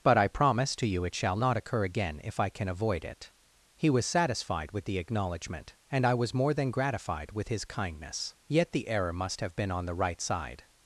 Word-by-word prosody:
But 125 -4 +8
I 100 - +8
promise 135 +3 +3
to 120 - +1
you 90 -3 0
it 90 0 -3
shall 90 - +1
not 125 +1 +3
occur 110 0 -1
again 90 -5 -2
if 110 - -8
I 100 - +3
can 100 +1 -5
avoid 95 -1 -1
it." - - -12 0.4
He 160 - +3
was 125 -6 +4
satisfied 105 - +1
with 105 -4 -5
the 95 - -2
acknowledgment, 90 -1 -4 0.2
and 135 -2 +3
I 120 - +6
was 120 -1 +1
more 135 +3 +3
than 140 -3 0
gratified 115 - -2
with 105 -1 -5
his 110 -5 -3
kindness. 80 -4 -5
Yet 165 +3 +3
the 145 -8 -2
error 95 -6 0
must 95 +1 -3
have 95 -7 -4
been 100 -1 -1
on 90 0 -2
the 90 - -4
right 90 -1 -1
side! - - -3
105 Hz, 220 wpm, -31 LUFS, 90-125 Hz, 0.4 s, But